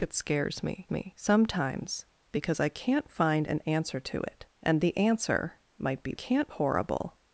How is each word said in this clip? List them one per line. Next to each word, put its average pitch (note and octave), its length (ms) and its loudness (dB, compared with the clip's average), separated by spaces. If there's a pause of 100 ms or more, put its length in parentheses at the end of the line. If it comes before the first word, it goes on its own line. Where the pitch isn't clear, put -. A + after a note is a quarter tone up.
It - 120 -6
scares - 500 -2
me - 280 -6
me, - 240 -6
sometimes, - 880 2 (300)
because D3 260 0
I D3 80 4
can't - 420 0
find D#3 380 2
an D#3 180 -2
answer D#3+ 360 -2
to - 180 -6
it - 260 -8 (160)
and D#3+ 200 2
the F3+ 160 2
answer G#3+ 560 0 (240)
might C3+ 260 -4
be - 120 -6
can't - 420 -2
horrible. - 680 -2 (160)